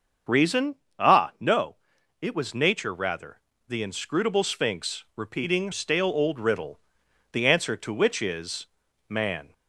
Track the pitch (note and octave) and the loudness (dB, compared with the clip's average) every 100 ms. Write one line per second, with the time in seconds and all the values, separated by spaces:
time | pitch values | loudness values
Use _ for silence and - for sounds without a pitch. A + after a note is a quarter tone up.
0 | _ _ - B2+ E3 B3+ C#4+ C#4 _ - | _ _ 0 4 4 2 -2 -6 _ 2
1 | G#2+ F3 D#2+ _ - A3+ E2+ - _ _ | 6 6 4 _ 0 0 0 -10 _ _
2 | _ _ G#3 F3 B2+ A#2 D#3+ A3 A2+ F2 | _ _ -6 -4 -6 0 0 0 -6 -4
3 | F#2+ E2 D2 - _ _ _ A#2 G2+ - | -4 -4 -10 -20 _ _ _ -6 -4 -6
4 | - D#3 A3 G3 G3 - B2 F2+ - - | -4 -2 2 0 0 0 -2 0 -8 -10
5 | _ - A2 C#3+ E3+ F3+ G3 F#3 - E3 | _ -12 -8 -6 -2 -2 -2 -8 -2 0
6 | F#3+ D3+ D3+ C#3+ A2 G2 D2+ D2 _ _ | 0 0 0 2 0 0 -4 -12 _ _
7 | _ _ _ - B2 E3+ - G#2+ - A2 | _ _ _ 0 4 4 2 -6 -6 0
8 | A3+ - G2+ E2 E2+ - - _ _ _ | 0 2 -4 -4 -8 -10 -12 _ _ _
9 | _ G#2+ G#2+ E2+ C#2+ _ | _ -4 -2 -4 -10 _